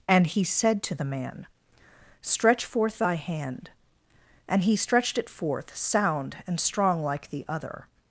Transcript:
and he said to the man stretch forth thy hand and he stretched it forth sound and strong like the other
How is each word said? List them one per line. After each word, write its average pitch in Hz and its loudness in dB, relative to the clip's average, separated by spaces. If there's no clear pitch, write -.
and 180 6
he 196 0
said 220 2
to - -6
the 143 -4
man 135 -8
stretch - 4
forth 220 -2
thy 175 0
hand 151 -8
and 190 2
he 214 4
stretched 240 2
it - -4
forth 135 -4
sound 156 0
and 175 -2
strong 180 0
like 143 -4
the 143 -8
other - -8